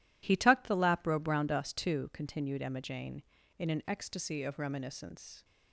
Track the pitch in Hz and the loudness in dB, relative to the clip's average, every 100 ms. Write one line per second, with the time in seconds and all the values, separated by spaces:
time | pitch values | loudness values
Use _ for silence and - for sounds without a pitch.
0 | _ _ - 190 240 262 - 190 180 170 | _ _ 0 6 8 6 4 4 4 4
1 | 170 156 156 151 147 143 147 - 185 147 | 2 0 2 0 2 0 -2 -4 0 0
2 | 131 - 147 - 139 139 131 131 - 127 | -2 -8 -8 -4 -4 -4 -4 -6 -8 -8
3 | 131 135 - _ _ _ 165 156 - 202 | -8 -10 -14 _ _ _ -2 -2 -2 -6
4 | - 185 - 151 135 139 143 139 131 - | -6 -8 -6 -4 -4 -4 -4 -4 -6 -10
5 | - 170 - - _ _ _ | -12 -14 -18 -20 _ _ _